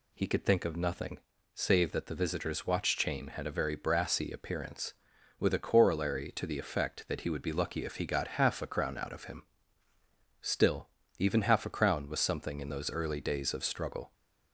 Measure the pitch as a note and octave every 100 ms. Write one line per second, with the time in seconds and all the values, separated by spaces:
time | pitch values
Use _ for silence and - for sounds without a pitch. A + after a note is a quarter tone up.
0 | _ - F#2+ - - F#2+ E2+ E2 F2 -
1 | - - _ _ _ - - F#2 E2+ E2
2 | - D#2+ F2 F2 E2 D#2 - F#2 - -
3 | - C#2 C2+ - D2 D#2+ D#2 D2+ - E2+
4 | F2+ - D2 - - E2 C#2 - - -
5 | _ _ _ _ G2 F2 - A#2 G#2+ D#2
6 | D2+ C#2 C#2+ - D#2+ C#2+ - - C#2+ -
7 | - D2+ F2 D2 D#2 D#2 F2+ D#2+ D2 -
8 | D#2+ D2+ - - C3+ - D#2+ - C#2 C2+
9 | - - - D2+ - _ _ _ _ _
10 | _ _ _ _ - - G2 D2 - _
11 | _ - G2 A2+ G2+ A2 G2 - G#2+ D#2+
12 | C#2+ D2+ - D#2+ D2+ C#2+ C#2 C#2+ C#2+ D#2+
13 | D#2+ D2 C#2+ C#2+ C2+ D2 - - D2+ -
14 | - _ _ _ _